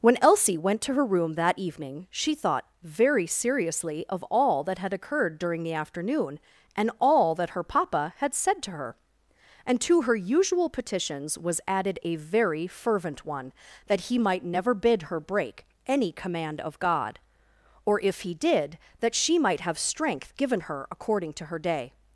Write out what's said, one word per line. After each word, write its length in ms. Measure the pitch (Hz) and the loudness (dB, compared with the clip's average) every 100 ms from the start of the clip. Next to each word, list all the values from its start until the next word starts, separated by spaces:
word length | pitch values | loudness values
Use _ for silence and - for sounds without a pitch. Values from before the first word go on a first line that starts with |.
When 160 | 226 254 | 6 8
Elsie 380 | 302 415 - 165 | 6 6 4 2
went 240 | 180 220 | 0 0
to 140 | - | 0
her 100 | 269 | 0
room 300 | 254 185 165 | 2 2 2
that 240 | 156 170 - | 2 0 0
evening 480 | 185 - 139 143 185 | -4 -6 -12 -12 -12
she 240 | - 311 | -4 -2
thought 320 | 302 196 135 _ _ | 0 0 0 _ _
very 440 | 165 156 254 277 170 | -14 2 4 4 0
seriously 760 | - 233 269 165 - 165 151 - | -2 0 0 -2 -2 -4 -6 -6
of 140 | 185 | -6
all 400 | - 220 269 143 | 0 2 4 2
that 160 | 185 185 | -2 -4
had 140 | 190 | -4
occurred 440 | 190 - 294 196 156 | -6 -4 0 0 -2
during 240 | 175 165 | -4 -2
the 140 | 165 | -4
afternoon, 640 | 160 151 175 185 302 156 147 _ _ _ | -4 -6 -6 -2 -2 -2 -6 _ _ _
and 140 | - 220 - | -2 -2 2
all 360 | 262 311 170 | 4 4 4
that 160 | 160 170 | 0 -2
her 100 | 180 | -4
papa 540 | 170 - 359 156 151 - | -2 -2 0 -2 -2 -4
had 160 | 277 | -4
said 300 | - - 392 | 0 0 -2
to 80 | 220 | -4
her; 240 | 165 123 - _ _ _ _ _ - | -8 -10 -12 _ _ _ _ _ -12
and 160 | - 247 | -2 -2
to 200 | - 339 | 4 4
her 140 | 247 | 4
usual 560 | 226 180 294 381 359 330 | 0 2 2 2 2 0
petitions 640 | - - 190 - 143 151 - | -2 -4 -4 -4 -6 -6 -4
was 240 | 170 165 - | -2 -4 -2
added 320 | 190 190 175 | -2 -2 -4
a 140 | 170 | -4
very 500 | 165 151 208 208 156 | -6 0 2 2 0
fervent 600 | 180 - 233 208 165 143 - | -6 -4 0 0 -2 -8 -8
one 260 | 143 131 _ - - | -8 -8 _ -20 -20
that 240 | - 202 - | -2 -2 2
he 80 | 247 | 2
might 260 | 208 185 | 2 2
never 300 | 175 175 208 | 0 0 0
bid 300 | 214 233 226 | 2 4 2
her 160 | 156 165 | 0 -6
break 480 | 151 202 131 - _ _ | -2 -2 -2 -8 _ _
any 260 | - 277 196 | -2 0 0
command 480 | - 185 170 156 151 | -2 -6 -4 -4 -6
of 180 | 160 - | -8 -2
God; 400 | 180 160 107 - _ _ _ _ _ _ | 0 0 -2 -8 _ _ _ _ _ _
or 160 | - 208 | 0 2
if 200 | 196 - | 2 -2
he 120 | 180 | -8
did, 460 | 165 320 240 147 160 - _ | -2 2 2 0 -10 -20 _
that 120 | 233 | -2
she 240 | - - 339 | 0 2 4
might 220 | 233 156 | 4 0
have 180 | 175 160 | -4 -2
strength 580 | - - 302 151 - | -4 -2 -2 -4 -8
given 260 | - 269 220 | -4 -2 -2
her 260 | - 143 - | -2 -8 -8
according 440 | - - 208 160 | -8 -2 -2 -2
to 120 | - | -10
her 140 | 151 165 | -10 -4
day. 340 | 170 156 127 _ _ | -2 -2 -6 _ _